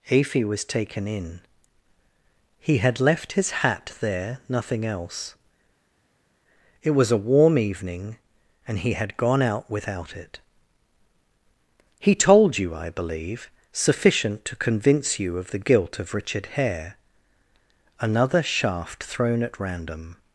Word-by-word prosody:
Afy 135 -1 +3
was 105 -1 -3
taken 105 -2 -4
in. 90 -5 -8 1.2
"He 150 -5 +1
had 125 -1 +2
left 150 +5 +2
his 195 -1 +1
hat - - 0
there 105 +4 -4
nothing 120 -2 -3
else. 100 -6 -7 1.5
It 155 - +1
was 130 -5 +3
a 105 -4 +2
warm 150 +6 +6
evening, 100 0 -5 0.5
and - - -5
he - - -1
had - - -6
gone 130 +3 +3
out 110 -4 -2
without 100 -5 -7
it." - - -16 1.6
"He 200 -1 +4
told 200 - +8
you, 90 -4 -3
I 80 +1 -9
believe, 85 +5 -8 0.2
sufficient 105 -1 +2
to - - -6
convince 140 +5 +2
you 90 -3 -4
of 90 - -8
the 100 - -5
guilt 95 - +2
of - - -8
Richard - - -5
Hare?" 100 - -3 1.0
Another 125 +9 +2
shaft 90 - -2
thrown 120 -1 -1
at 120 - -6
random. 85 -3 -9
110 Hz, 130 wpm, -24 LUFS, 90-130 Hz, 1.6 s, told